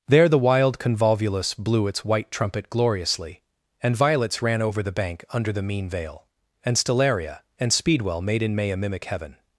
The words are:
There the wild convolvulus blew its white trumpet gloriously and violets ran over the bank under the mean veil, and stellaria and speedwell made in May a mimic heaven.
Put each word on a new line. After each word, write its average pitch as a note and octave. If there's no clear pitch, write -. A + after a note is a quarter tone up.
There D#3+
the D3+
wild C3
convolvulus G#2+
blew G#2+
its -
white A2
trumpet G#2
gloriously F#2
and B2
violets C#3
ran A2+
over G#2+
the G2
bank F2+
under A2
the G2+
mean G2
veil, E2
and A#2+
stellaria A#2+
and A#2+
speedwell G2
made A2
in A2
May G#2
a F#2+
mimic G2
heaven. D#2+